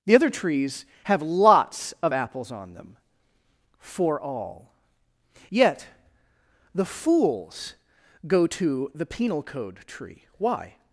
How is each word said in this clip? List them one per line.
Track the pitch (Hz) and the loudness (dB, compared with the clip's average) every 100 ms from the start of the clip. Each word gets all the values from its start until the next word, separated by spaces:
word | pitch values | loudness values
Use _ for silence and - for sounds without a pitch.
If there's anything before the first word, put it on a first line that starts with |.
The | - | 6
other | 240 302 | 6 6
trees | - 185 143 135 - - _ | 0 -2 -2 -2 -6 -18 _
have | - 196 | 0 0
lots | 156 180 214 180 - - - - | 0 6 8 8 4 -8 -14 -4
of | 165 | -2
apples | 131 123 131 117 | -2 -4 -8 -12
on | 113 95 | -12 -14
them | 87 85 104 _ _ _ _ _ _ _ _ | -18 -20 -20 _ _ _ _ _ _ _ _
for | - - 170 147 | -16 -4 -2 -2
all. | 143 127 90 - - _ _ _ _ _ _ _ - | -6 -10 -10 -14 -20 _ _ _ _ _ _ _ -6
Yet | 214 233 131 - _ _ _ _ _ _ _ _ | 2 2 2 -16 _ _ _ _ _ _ _ _
the | 175 185 | -6 -6
fools | - 311 339 196 107 80 - - - _ _ _ _ 151 | -4 2 4 2 0 -10 -14 -16 -16 _ _ _ _ -2
go | 185 170 | 0 0
to | - 170 135 139 | 0 -2 -2 -6
the | 151 165 | -8 -10
Penal | - 233 156 | -4 -4 -4
Code | - 139 101 92 - | -8 -10 -10 -12 -20
Tree. | - 98 82 _ _ | -18 -18 -18 _ _
Why? | 220 147 82 _ _ | -4 -4 -10 _ _